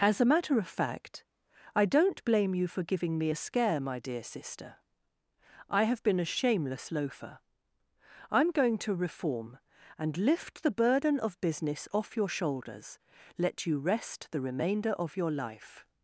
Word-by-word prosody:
"As 205 0 +5
a 250 - +6
matter 300 0 +4
of 210 - 0
fact, - - -5 0.5
I 210 - +6
don't 320 - +3
blame 205 -5 +3
you 180 0 +1
for 185 - -4
giving 170 -2 -1
me 160 0 +1
a 155 - +1
scare, 210 - +1
my 130 -2 -4
dear 120 -2 -6
sister. - - -11 0.9
I 200 +2 +3
have 235 +1 +1
been 190 -5 +3
a - - -1
shameless 165 - 0
loafer. 145 -4 -5 0.9
I'm 340 +3 +5
going 250 -8 +3
to 205 -1 -2
reform 135 -8 -4 0.4
and 155 -1 -3
lift 290 - 0
the 305 - +4
burden 270 +5 +3
of 210 -5 -4
business 155 -3 -2
off 210 +3 -2
your 205 -4 +1
shoulders 130 - -4 0.4
let 180 0 -1
you 155 -3 +1
rest 190 +11 -2
the 155 - -2
remainder 175 - -1
of 175 -3 -4
your 170 -3 0
life." 115 -7 -7
180 Hz, 165 wpm, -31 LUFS, 150-225 Hz, 0.9 s, a